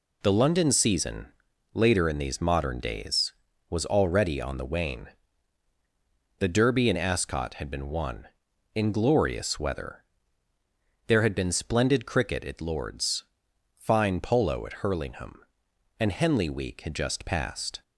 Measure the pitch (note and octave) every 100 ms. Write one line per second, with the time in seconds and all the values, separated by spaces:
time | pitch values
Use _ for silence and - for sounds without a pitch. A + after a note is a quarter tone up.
0 | _ _ G#2 G2+ C#3 F3 D#3 - B2 E2+
1 | B1 A1 G#1 _ _ _ _ G2+ A2+ G2+
2 | E2 D2 C#2 - E2+ E2+ C#2 A#1+ A#1+ G#1+
3 | G1+ - - _ _ _ _ E2+ - G2+
4 | F#2 F#2+ F#2 C#2 B1 C2 C2 E2 D#2+ A#1+
5 | G1+ _ _ _ _ _ _ _ _ _
6 | _ _ _ _ G2 F#2+ A#2+ B2 A#2+ F2
7 | F#2 F2+ - C#2+ B1 - D2 C#2 C#2 D#2+
8 | D2 A1 - _ _ _ _ A2 G#2+ G#2
9 | A#2 D3+ D2 A1+ - - D2 B1 - -
10 | _ _ _ _ _ _ _ _ _ _
11 | - A2+ A2 G2+ F2+ - - A#2 B2+ C3+
12 | - - - C2 - C#2 D#2+ D#2 A1+ -
13 | - - _ _ _ _ _ _ - A2
14 | G#2 F2+ - B2 F#2 B1+ G#1+ - G2+ F2+
15 | C2+ - G#1+ - _ _ _ _ _ _
16 | A2 F#2 E3 C3+ D#2+ C2+ B1+ - E2 D2
17 | C#2+ - - F2 A#1 - - - _